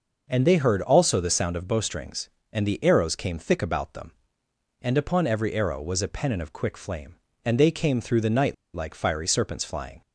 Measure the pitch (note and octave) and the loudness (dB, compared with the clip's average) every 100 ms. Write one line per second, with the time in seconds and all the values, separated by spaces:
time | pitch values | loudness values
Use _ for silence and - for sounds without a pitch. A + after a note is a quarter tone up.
0 | _ _ _ C3 C3+ F3+ C3 G2 - D3+ | _ _ _ 2 4 4 4 2 4 4
1 | F3 G2+ E2+ - F2 E2+ F2+ A2+ - E2 | 6 0 0 0 0 -2 -2 -2 -2 -6
2 | C2+ - - _ _ G#2+ G2+ G2+ E3 D3 | -8 -12 -14 _ _ -2 -2 0 4 4
3 | E2 - F#2+ E2 - - F#2 D#2+ C#2+ - | 2 -2 -6 -6 -2 -2 0 -4 -4 -12
4 | - _ _ _ _ _ _ _ B2 B2+ | -16 _ _ _ _ _ _ _ -2 -2
5 | C#3+ F3+ D3 A2 A2 G#2+ F#2+ C#2 D#2 F#2 | 0 0 0 0 0 0 -2 -2 -4 -4
6 | G2+ - C#3+ G2 D#2+ - A#2 - - E2 | -4 -4 -4 -2 -6 -6 -6 -6 -10 -10
7 | C#2+ - _ _ A#2+ A#2 D#3 D#3+ D#3 B2+ | -10 -20 _ _ -2 4 4 4 0 0
8 | - A#2+ A2 A#2 C#3 - _ F2 D#2+ - | 2 2 2 2 0 -4 _ -8 -8 -2
9 | G2 D#2 E2 - G#2+ D#2 - D2+ B1+ - | -2 0 -2 0 -2 -4 -6 -8 -8 -14
10 | _ | _